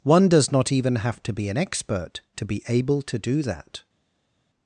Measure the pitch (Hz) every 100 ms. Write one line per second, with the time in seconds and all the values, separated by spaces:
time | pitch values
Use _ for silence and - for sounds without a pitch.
0 | 135 170 190 165 131 135 127 135 127 123
1 | 117 107 - 90 101 110 190 - - 101
2 | 80 - _ - 104 104 - 120 127 143
3 | - 117 117 147 131 80 - - _ _
4 | _ _ _ _ _ _